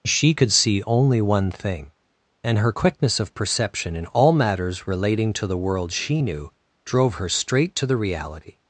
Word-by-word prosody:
She 155 +2 +4
could 135 -9 +2
see 100 0 +5
only 120 +1 +3
one 100 -3 +1
thing, 90 -8 -8 0.5
and 115 -2 0
her 115 +2 +2
quickness 140 - +1
of - - -5
perception 85 -2 -2
in 85 0 -7
all 150 - +5
matters 95 - -1
relating 105 +3 -1
to 105 - -4
the 95 -1 -3
world 90 -1 -3
she 145 - -1
knew 75 - -5 0.3
drove 125 -1 +1
her 90 -3 -6
straight 140 - 0
to 135 - 0
the 130 -1 0
reality. 80 -7 -7
105 Hz, 180 wpm, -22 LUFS, 90-130 Hz, 0.5 s, see